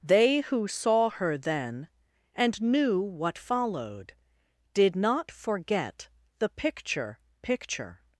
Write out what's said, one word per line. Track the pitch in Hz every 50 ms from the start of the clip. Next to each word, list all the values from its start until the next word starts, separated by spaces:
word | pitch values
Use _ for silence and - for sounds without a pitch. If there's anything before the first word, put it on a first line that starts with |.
| -
They | 147 185 208 233 262 277 294
who | 277 - 269 240 214
saw | 196 - - - 233 220 226 226 226
her | - - 190 165 151
then, | 139 139 160 156 147 127 120 120 123 151 - _ _ _ _ _ _ _ _
and | _ - 240 240 214 -
knew | 220 233 254 294 294 254 196 180
what | 196 202 185 147 160 170 -
followed, | - - - 247 247 247 226 190 139 117 107 104 101 90 - - _ _ _ _ _ _ _ _ _ _ _
did | _ 202 196 196 175
not | 185 202 220 247 311 320 -
forget | - - - 233 208 190 160 - 208 190 139 101 - - - _ _ _ _ _ _
the | _ 220 202
picture | _ - - 302 - - - - - 156 120 104 107 _ _ _ _ _
picture. | - - 247 247 - - - - 120 90 90 - _ _ _